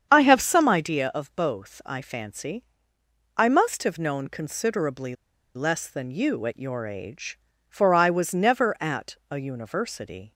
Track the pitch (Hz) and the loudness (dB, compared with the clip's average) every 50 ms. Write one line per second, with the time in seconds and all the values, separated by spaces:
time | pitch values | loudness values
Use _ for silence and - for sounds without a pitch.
0 | _ _ 285 302 277 285 269 247 - - - 349 311 254 202 165 151 - 160 143 | _ _ 6 6 8 8 6 6 4 2 2 4 4 4 2 2 0 -2 -2 -2
1 | 131 131 - 147 143 _ _ - 170 151 117 95 101 - - - - - 135 127 | -2 -2 -4 -6 -8 _ _ -2 -2 -2 -2 -6 -10 -16 -20 -20 -12 -10 -10 -10
2 | 123 - - 120 107 104 - - - 139 185 247 _ _ _ _ _ _ _ _ | -8 -8 -10 -8 -8 -10 -12 -10 -10 -8 -10 -10 _ _ _ _ _ _ _ _
3 | _ _ _ _ _ _ _ - 220 240 262 339 453 480 - - - 196 170 - | _ _ _ _ _ _ _ 2 2 4 6 4 4 2 -2 -4 -4 -4 -4 -2
4 | 165 151 143 139 135 139 - - 160 143 - - - 226 214 202 160 147 131 - | -4 -2 -2 -4 -6 -8 -8 -8 -8 -8 -8 -4 -4 -2 -2 0 -2 -2 -4 -6
5 | 131 127 123 _ _ _ _ _ _ _ _ 123 139 160 165 - - - _ 143 | -8 -10 -10 _ _ _ _ _ _ _ _ -4 -2 -2 -2 -2 -6 -10 _ -8
6 | 127 123 131 180 262 302 233 120 107 120 - - 131 135 127 120 113 107 101 95 | -8 -8 -4 -2 -2 -2 -2 -2 -4 -6 -6 -6 -8 -8 -6 -6 -6 -8 -8 -10
7 | 92 98 120 - - - - _ _ _ _ _ _ _ _ - 208 190 175 170 | -10 -12 -14 -12 -14 -14 -14 _ _ _ _ _ _ _ _ 2 4 6 6 6
8 | 175 175 175 180 175 - - 180 196 233 254 - 262 214 - - - 160 139 113 | 6 4 4 0 -2 0 0 2 4 4 4 4 0 -2 0 -2 -4 -4 -4 -4
9 | - - - _ _ _ 143 143 135 135 131 120 113 107 - 185 233 - - - | -8 -12 -20 _ _ _ -8 -8 -6 -8 -8 -10 -10 -6 -6 -6 -6 -6 -8 -12
10 | 110 87 82 92 98 110 _ | -12 -12 -12 -14 -16 -18 _